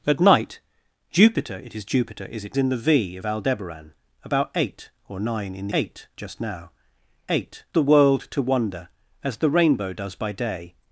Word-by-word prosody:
At 150 -1 +3
night, 195 +3 +5 0.5
Jupiter 205 - +5
it - - -15
is 105 -2 -7
Jupiter, 120 +2 -2
is 110 -3 -9
it 105 - -11
in 135 -1 +3
the 130 - 0
V 115 - +2
of 95 - -9
Aldebaran 100 -8 -4 0.3
about - - -1
eight - - -3 0.2
or 95 -2 -9
nine 105 -3 -4
in 95 +1 -8
the 100 - -4
eight - - -3
just - - -11
now 95 -7 -7 0.6
eight - - -3
the 165 - +3
world 140 -2 +5
to 140 - -1
wonder 110 -9 -2 0.3
as 135 -5 -4
the 155 - +2
rainbow 145 - +3
does 100 -1 -8
by 105 -1 -4
day. 95 -6 -6
110 Hz, 180 wpm, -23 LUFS, 95-135 Hz, 0.6 s, night